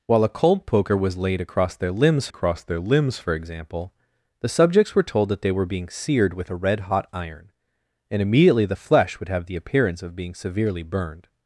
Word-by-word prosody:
While 115 -1 +5
a 110 - +2
cold 185 - +2
poker 100 -2 +2
was 95 -1 -2
laid 95 0 -2
across 90 0 -2
their 90 -1 -4
limbs 140 - +3
across 85 -2 -3
their 85 0 -5
limbs, 135 - +1
for 85 - -3
example, 80 +2 -9 0.5
the 120 - -2
subjects 170 - +4
were 195 - +4
told 105 -7 -1
that 100 - -3
they 100 - 0
were 95 0 -1
being 90 -2 -7
seared 110 - 0
with 90 0 -9
a 90 - -6
red 95 +3 -1
hot 95 0 -2
iron, 85 +1 -11 0.6
and 105 -1 -2
immediately 115 - +5
the 100 0 -4
flesh - - +2
would - - -11
have 90 -2 -4
the 90 - -9
appearance 90 0 -1
of 85 -1 -12
being 90 -1 -9
severely 95 -2 -4
burned. 85 0 -7
95 Hz, 210 wpm, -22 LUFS, 90-110 Hz, 0.6 s, While